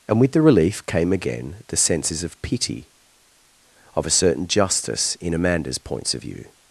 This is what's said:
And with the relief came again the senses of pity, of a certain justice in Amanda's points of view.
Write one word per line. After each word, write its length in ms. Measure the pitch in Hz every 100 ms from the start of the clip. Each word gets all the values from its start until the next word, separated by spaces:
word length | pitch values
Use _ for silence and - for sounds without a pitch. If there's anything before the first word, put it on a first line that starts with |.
| -
And 120 | 110
with 120 | 131
the 80 | 160
relief 440 | 156 104 82 -
came 280 | - - 85
again 440 | 95 71 58 64 95 -
the 100 | -
senses 460 | - 85 - 80
of 180 | 82 -
pity, 480 | - 123 - 60 - _ _ _ _ _ _ _ _ _ -
of 100 | -
a 40 | 78
certain 380 | - 92 76 87
justice 720 | 101 95 - - - - -
in 140 | 87
Amanda's 440 | 82 90 85 73 62
points 360 | - 57 -
of 100 | 60
view. 240 | - 50 - _ _